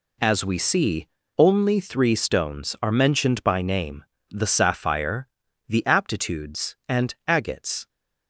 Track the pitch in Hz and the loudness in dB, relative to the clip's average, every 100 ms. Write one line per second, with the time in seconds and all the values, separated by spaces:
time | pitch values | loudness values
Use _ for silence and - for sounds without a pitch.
0 | _ _ 113 104 98 90 - 185 127 80 | _ _ 0 0 -2 -4 0 0 0 -2
1 | - _ _ - 165 202 202 208 - 131 | -8 _ _ 4 6 6 2 0 -2 0
2 | 123 110 - 98 76 73 - - 110 117 | 2 2 2 0 0 -6 -10 -4 0 2
3 | 139 143 135 123 - 92 92 95 78 73 | 2 2 0 2 0 0 0 -2 -4 -10
4 | _ _ _ 104 104 - 90 87 85 76 | _ _ _ -6 -2 2 2 0 -4 -2
5 | 76 113 131 _ _ _ - 110 123 170 | -2 -6 -8 _ _ _ -2 -2 2 0
6 | - - - 80 76 76 - - - 123 | 0 -6 -4 -6 -8 -10 -10 -12 -4 -2
7 | 123 - - 165 92 67 - - - _ | -2 -6 -2 -2 -2 -8 -8 -10 -12 _
8 | _ _ | _ _